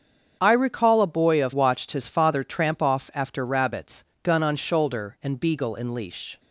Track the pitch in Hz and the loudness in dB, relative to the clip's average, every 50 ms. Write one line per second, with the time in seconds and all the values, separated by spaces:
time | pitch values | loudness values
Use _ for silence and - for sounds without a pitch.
0 | _ _ _ _ _ _ _ _ 185 208 233 247 262 254 - - 233 226 226 220 | _ _ _ _ _ _ _ _ 2 4 4 4 2 0 0 2 4 4 6 4
1 | 208 170 - 165 165 165 160 151 135 127 127 139 135 127 127 - - - - 143 | 4 2 2 2 2 4 4 2 2 0 2 2 2 2 2 0 -6 -8 -8 -8
2 | - - - 170 160 160 143 139 135 - - - 160 151 156 - 160 139 135 135 | -8 -4 0 2 2 2 2 0 -6 -6 -4 -2 -2 -2 0 0 0 0 0 0
3 | - - - 147 135 - - 143 127 120 135 131 131 123 107 95 - - - - | -4 -8 -6 -6 -6 -4 -4 -6 -4 -2 0 0 0 0 -2 -8 -12 -14 -20 -20
4 | _ _ _ _ _ 175 165 160 156 151 147 143 - - 170 160 151 139 123 113 | _ _ _ _ _ 0 0 0 0 -2 -2 -4 -4 -2 0 0 0 0 -2 -6
5 | 104 101 - _ - 139 139 120 - 165 160 139 139 117 107 - 120 120 120 123 | -6 -8 -12 _ -6 -6 -4 -2 -2 -2 -2 -2 -4 -6 -4 -6 -6 -6 -6 -6
6 | 107 87 - - - - - _ _ _ | -8 -10 -10 -14 -14 -14 -16 _ _ _